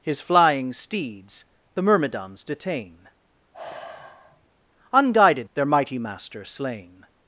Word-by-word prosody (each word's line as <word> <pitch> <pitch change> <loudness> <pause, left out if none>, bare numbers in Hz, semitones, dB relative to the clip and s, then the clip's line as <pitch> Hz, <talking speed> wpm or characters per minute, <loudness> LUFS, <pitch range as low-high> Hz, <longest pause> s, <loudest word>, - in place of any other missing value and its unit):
His 150 -3 -2
flying 150 -8 +3
steeds 105 - -2 0.3
the 185 - -3
Myrmidons 140 - 0
detain, 105 - -8 1.8
Unguided 225 - +5
their 140 - 0
mighty 140 -2 0
master 100 -2 -8
slain. 100 -10 -7
135 Hz, 90 wpm, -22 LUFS, -, 1.8 s, Unguided